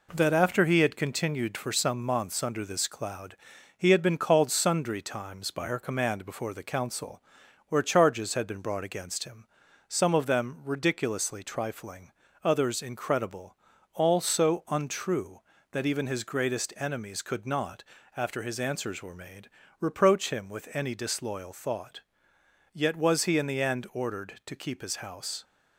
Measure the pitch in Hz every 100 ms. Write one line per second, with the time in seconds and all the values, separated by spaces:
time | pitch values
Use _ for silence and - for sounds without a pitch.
0 | _ 165 156 160 180 - 165 170 151 -
1 | 143 - 165 143 113 104 120 - 139 123
2 | 123 123 98 - 127 110 101 92 - -
3 | 104 95 98 - - - - _ 180 185
4 | 175 165 - 156 143 - 180 165 120 101
5 | - 110 98 95 98 - 113 123 - 131
6 | 123 104 95 - 113 98 - 135 123 -
7 | - - _ - - _ _ 151 - 180
8 | 160 117 107 127 113 98 98 101 98 101
9 | 90 - 139 113 - _ _ _ _ -
10 | 175 165 135 123 120 151 139 139 165 165
11 | 123 104 - 104 95 - 113 - 107 92
12 | 90 _ _ _ 170 147 131 117 131 117
13 | - 135 107 92 95 _ _ _ _ -
14 | 160 175 - - 160 170 - 147 143 -
15 | - 170 95 92 _ _ _ 139 139 143
16 | 135 127 110 139 127 123 - - 143 135
17 | 104 95 - 120 113 139 92 107 - -
18 | _ - 120 123 117 113 127 143 113 90
19 | 95 87 90 95 - _ - _ 165 -
20 | 190 202 - 120 98 104 - 143 139 113
21 | 117 - 120 98 90 - 139 107 92 -
22 | _ _ _ _ _ _ _ 156 151 160
23 | 165 165 - 156 143 135 135 127 120 123
24 | 123 101 98 - - - 147 127 95 -
25 | 104 92 - - - _ _